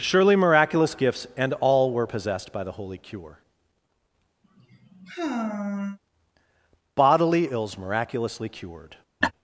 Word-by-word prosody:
Surely 190 +2 +5
miraculous 160 -3 +4
gifts 125 -2 -1
and 130 +2 -1
all 130 -3 +3
were 120 -1 -1
possessed 105 -4 -7
by 100 - -6
the 95 - -9
holy 95 -2 -12
cure. - - -17 3.5
BODILY 165 +4 +4
ILLS 110 -5 -5
MIRACULOUSLY 115 +3 -5
CURED. 85 -5 -17
120 Hz, 95 wpm, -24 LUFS, 105-155 Hz, 3.5 s, Surely